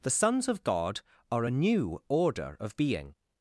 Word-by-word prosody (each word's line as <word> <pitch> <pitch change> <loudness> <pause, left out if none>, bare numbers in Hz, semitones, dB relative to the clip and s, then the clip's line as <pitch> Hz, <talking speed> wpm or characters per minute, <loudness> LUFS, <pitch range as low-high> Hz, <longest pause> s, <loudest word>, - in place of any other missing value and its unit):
The 130 - -1
sons 235 - +4
of 235 -6 -1
God 85 0 -1 0.3
are 115 0 +1
a 120 - 0
new 190 - +1
order 140 - 0
of 105 0 -9
being. 115 - -1
135 Hz, 175 wpm, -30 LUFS, -, 0.3 s, sons